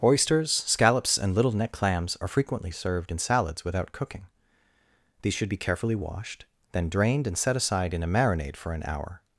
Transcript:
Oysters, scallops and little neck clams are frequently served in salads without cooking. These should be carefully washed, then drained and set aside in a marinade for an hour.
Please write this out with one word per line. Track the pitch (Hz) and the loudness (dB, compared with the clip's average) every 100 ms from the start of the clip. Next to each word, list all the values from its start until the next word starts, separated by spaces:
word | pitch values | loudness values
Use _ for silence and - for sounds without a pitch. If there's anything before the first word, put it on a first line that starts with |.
Oysters, | 123 139 - 160 156 - | 6 4 4 2 2 -2
scallops | - - 117 123 - - | -2 4 6 4 0 0
and | 98 | 2
little | 92 127 | 2 2
neck | 107 113 | 0 -4
clams | - 98 87 87 - | 0 0 0 -2 -4
are | 92 | -2
frequently | - 139 117 92 | 0 0 -4 -6
served | 82 95 90 85 | -6 -2 -2 -2
in | 82 | -6
salads | - 123 82 82 - | 2 2 2 -4 -4
without | 95 - | -4 -4
cooking. | - 139 101 95 _ _ _ _ _ _ _ _ _ | -6 -8 -8 -16 _ _ _ _ _ _ _ _ _
These | 104 | -4
should | - 101 | -2 -2
be | 98 | -2
carefully | - 90 113 110 | 0 0 0 0
washed, | 82 85 110 - - _ _ | -4 -8 -10 -14 -18 _ _
then | 90 85 | -2 0
drained | 95 110 139 120 | 2 2 2 -2
and | 87 | -2
set | - 131 | 0 0
aside | - 95 90 | 0 0 0
in | 85 | -2
a | 82 | 0
marinade | 101 131 85 71 - | 2 2 0 -4 -8
for | - | -6
an | 80 71 | -6 -4
hour. | 73 - 90 _ | -6 -8 -12 _